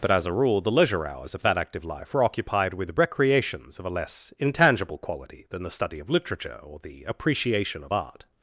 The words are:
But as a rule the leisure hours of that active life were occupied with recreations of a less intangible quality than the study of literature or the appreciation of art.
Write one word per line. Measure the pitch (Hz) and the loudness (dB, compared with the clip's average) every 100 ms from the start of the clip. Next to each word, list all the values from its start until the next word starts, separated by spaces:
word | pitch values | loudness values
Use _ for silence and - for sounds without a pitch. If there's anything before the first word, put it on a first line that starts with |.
But | 98 | 4
as | 95 | 4
a | 87 | 4
rule | 92 135 101 | 2 2 2
the | 101 | 2
leisure | 127 156 95 | 4 4 2
hours | 73 67 67 | -4 -8 -10
of | 90 | 0
that | 107 87 | 2 2
active | 82 - | -2 -6
life | 82 78 - | -8 -10 -2
were | 143 | 2
occupied | 117 - - 101 95 | 2 0 -2 0 0
with | 92 87 85 | -2 -2 2
recreations | 165 - 135 139 - - 80 - | 0 2 4 4 2 -8 -12 -10
of | |
a | 90 | -4
less | 90 78 - - - | -4 -4 -8 -10 -2
intangible | 135 - 165 120 95 76 | -2 6 6 6 -2 -6
quality | - 76 65 - - | -6 -8 -10 -20 -12
than | 87 | -8
the | 90 | -6
study | - 87 80 | -4 -4 -6
of | 82 | -2
literature | 170 - 90 - 60 | -2 -2 -8 -8 -12
or | 73 76 | -16 -16
the | 80 67 73 | -16 -12 -10
appreciation | - - 143 123 104 101 - | -2 0 0 2 0 0 -6
of | - | 0
art. | 104 78 - - _ | 0 0 -14 -20 _